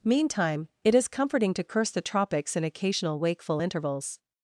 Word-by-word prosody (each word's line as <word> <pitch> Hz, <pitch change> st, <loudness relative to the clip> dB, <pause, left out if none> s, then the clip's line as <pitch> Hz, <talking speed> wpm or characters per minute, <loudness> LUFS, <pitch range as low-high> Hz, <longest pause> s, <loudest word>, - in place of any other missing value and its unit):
Meantime 205 Hz, -, +2 dB, 0.2 s
it 220 Hz, +2 st, +6 dB
is 250 Hz, -1 st, +6 dB
comforting 270 Hz, -8 st, +1 dB
to 185 Hz, -, -3 dB
curse 220 Hz, +3 st, 0 dB
the 180 Hz, -, -2 dB
tropics 185 Hz, -7 st, -1 dB
in 170 Hz, -, 0 dB
occasional 170 Hz, -1 st, -1 dB
wakeful 170 Hz, -1 st, -1 dB
intervals. 150 Hz, -6 st, -3 dB
185 Hz, 160 wpm, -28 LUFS, 160-220 Hz, 0.2 s, it